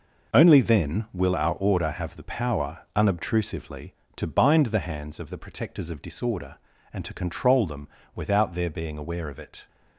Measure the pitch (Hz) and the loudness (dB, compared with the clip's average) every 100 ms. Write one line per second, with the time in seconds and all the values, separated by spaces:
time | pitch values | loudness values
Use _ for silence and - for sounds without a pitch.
0 | _ _ _ 113 170 143 98 110 73 87 | _ _ _ 6 8 8 8 4 4 -2
1 | 110 90 92 87 78 - 98 92 80 76 | -4 0 0 2 0 0 2 2 0 -4
2 | 80 - - - 123 95 71 80 - - | -8 -8 -12 -6 -2 -2 -2 -8 -6 0
3 | 104 87 - 113 107 78 - 69 78 _ | 2 0 0 0 0 -6 -8 -12 -12 _
4 | _ - 85 85 123 160 127 101 82 76 | _ -6 -2 2 4 4 2 0 -2 -6
5 | 76 76 78 90 - - 117 - 85 76 | -8 -10 -10 -10 -12 -10 -8 -6 -8 -8
6 | - - 123 98 69 71 _ _ _ 101 | -8 -4 -4 -4 -8 -16 _ _ _ -8
7 | - - 90 - 123 131 90 71 73 _ | -8 -4 -4 0 2 4 2 -4 -12 _
8 | _ - 78 101 107 87 87 80 80 76 | _ -8 0 0 0 -2 -4 -4 -6 -6
9 | 76 85 78 71 76 - - _ _ | -6 -6 -6 -10 -14 -18 -20 _ _